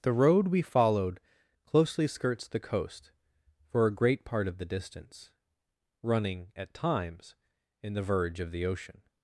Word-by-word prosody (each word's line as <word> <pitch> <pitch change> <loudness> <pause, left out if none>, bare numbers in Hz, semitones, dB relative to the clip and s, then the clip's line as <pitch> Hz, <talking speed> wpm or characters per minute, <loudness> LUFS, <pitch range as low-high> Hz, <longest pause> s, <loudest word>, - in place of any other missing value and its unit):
The 125 - +2
road 160 - +6
we 185 -1 +2
followed 105 - +3 0.4
closely 160 0 +3
skirts 125 -5 -3
the - - -4
coast - - -6 0.6
for 115 +6 +3
a 110 - +2
great 120 +6 +2
part 105 -4 -2
of 90 -1 -6
the 90 - -8
distance, 95 +1 -10 0.7
running 100 -4 -2
at 95 -1 -11
times 90 - -4 0.5
in 105 -1 -8
the 100 - -2
verge 90 -3 -1
of 85 -2 -6
the 85 +1 -4
ocean. 95 +1 -6
105 Hz, 155 wpm, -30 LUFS, 95-125 Hz, 0.7 s, road